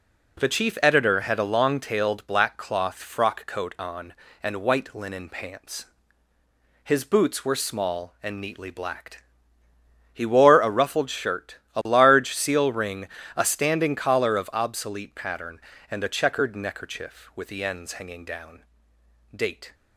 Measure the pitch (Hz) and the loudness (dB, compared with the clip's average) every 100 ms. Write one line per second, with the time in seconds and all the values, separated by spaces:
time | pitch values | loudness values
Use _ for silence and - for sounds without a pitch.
0 | _ _ _ - 131 - 220 - 151 147 | _ _ _ -4 -2 0 -2 2 4 6
1 | 113 98 104 110 101 110 131 139 - 107 | 4 0 0 -2 0 2 2 0 -4 -2
2 | 107 104 - 101 110 - - 101 92 - | 0 -2 -2 2 2 -2 -6 -2 -2 -6
3 | - - 110 - - 107 90 - 90 87 | -10 0 0 0 -10 -8 -8 -8 -10 -10
4 | 87 - - _ 104 101 104 135 - 110 | -14 -20 -20 _ -6 -4 0 0 -2 -12
5 | 101 95 87 - 92 95 - - - _ | -10 -10 -12 -12 -12 -14 -14 -16 -16 _
6 | _ _ _ _ _ _ _ _ - 143 | _ _ _ _ _ _ _ _ -2 0
7 | - 214 160 - 135 135 - 113 95 87 | 4 2 4 0 -4 -4 -4 -2 -2 -4
8 | 90 _ 104 101 98 98 95 90 90 80 | -8 _ -10 -8 -10 -10 -14 -10 -10 -10
9 | - - _ _ _ _ _ _ _ _ | -16 -20 _ _ _ _ _ _ _ _
10 | _ - 117 120 143 151 110 107 139 156 | _ -6 2 8 10 10 6 2 2 0
11 | 135 - - 90 - - _ - 113 120 | -4 -4 -4 -6 -10 -20 _ -6 2 8
12 | 131 135 127 - - 147 139 113 107 95 | 8 8 4 -6 0 2 2 0 -4 -6
13 | 95 - - - - - 147 165 156 139 | -12 -16 -10 -2 -2 0 0 2 0 0
14 | 139 131 120 104 95 110 120 113 107 101 | 2 2 2 0 -2 -4 -4 -4 -8 -10
15 | 101 - 95 85 85 82 - - - 104 | -12 -10 -8 -8 -12 -16 -20 -20 -10 -6
16 | 98 - 143 - 127 101 98 - - - | -4 0 0 0 -4 -2 -8 -8 -14 -12
17 | 87 - - - 87 98 98 90 85 - | -14 -16 -18 -14 -12 -6 -6 -6 -12 -14
18 | 92 87 85 82 80 82 _ _ _ _ | -14 -14 -12 -12 -14 -20 _ _ _ _
19 | _ _ _ 107 110 - - _ _ | _ _ _ -4 -4 -4 -20 _ _